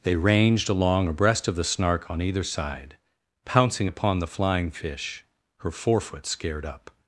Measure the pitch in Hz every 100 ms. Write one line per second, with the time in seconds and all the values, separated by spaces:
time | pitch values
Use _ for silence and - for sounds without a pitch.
0 | 92 87 98 104 113 113 - 95 90 92
1 | 90 76 101 - - 85 82 - 90 85
2 | - 82 90 95 87 - 73 67 67 -
3 | _ _ _ _ - 127 123 - 98 -
4 | 104 92 85 - 95 92 87 - 80 69
5 | - - _ _ _ _ 85 - - 110
6 | - 73 - - 82 76 76 73 - _